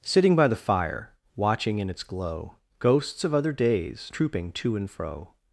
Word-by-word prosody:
Sitting 190 -1 +6
by 155 -3 +7
the 115 - +1
fire, - - -2 0.2
Watching 105 +1 0
in 100 -2 -3
its 90 - -7
glow, 90 -4 -8 0.2
Ghosts 140 +7 +2
of 170 -5 +1
other 150 +2 +1
days 120 -4 0
Trooping 90 - -2
to 120 -2 -2
and 100 -2 -4
fro. 100 - -10
115 Hz, 175 wpm, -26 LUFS, 100-150 Hz, 0.2 s, by